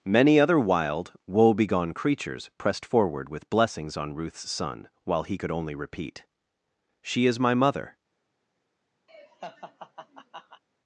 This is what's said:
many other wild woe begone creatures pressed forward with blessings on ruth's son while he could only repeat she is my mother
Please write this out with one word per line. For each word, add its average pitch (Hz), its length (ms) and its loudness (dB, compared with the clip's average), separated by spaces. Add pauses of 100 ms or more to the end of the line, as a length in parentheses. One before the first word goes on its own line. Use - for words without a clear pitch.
many 135 340 6
other 156 200 4
wild 85 520 0 (160)
woe 110 260 6
begone 92 400 0
creatures 80 640 -6
pressed - 300 -4
forward 73 420 0
with 76 220 -10
blessings 95 440 -2
on 76 200 -6
ruth's 82 340 -10
son 62 400 -8 (140)
while 82 180 -2
he 95 160 -8
could 85 160 -6
only 80 220 -6
repeat 71 500 -12 (800)
she 123 240 0
is 120 120 2
my 123 160 2
mother 131 440 0 (2750)